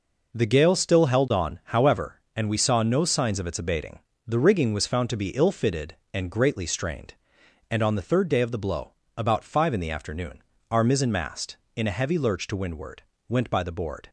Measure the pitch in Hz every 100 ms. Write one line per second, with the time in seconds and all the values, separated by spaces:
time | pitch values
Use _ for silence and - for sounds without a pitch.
0 | _ _ _ 113 107 127 165 185 - 170
1 | 151 127 135 98 78 85 - 117 139 98
2 | 78 - _ - 107 107 - 117 113 127
3 | 170 - 120 101 87 - 85 80 - 50
4 | _ _ - 117 151 202 120 104 - 123
5 | 123 110 95 120 175 - 113 82 76 -
6 | _ 98 92 107 135 - 85 - 90 69
7 | - _ _ _ _ _ _ 113 110 107
8 | - 175 185 127 120 117 98 80 - _
9 | _ - 113 110 - 147 165 110 80 76
10 | - 78 76 - _ _ _ 113 113 135
11 | 131 98 73 - - - _ - 110 92
12 | 135 175 123 95 - 98 95 78 73 -
13 | _ _ _ 120 120 98 90 85 82 69
14 | -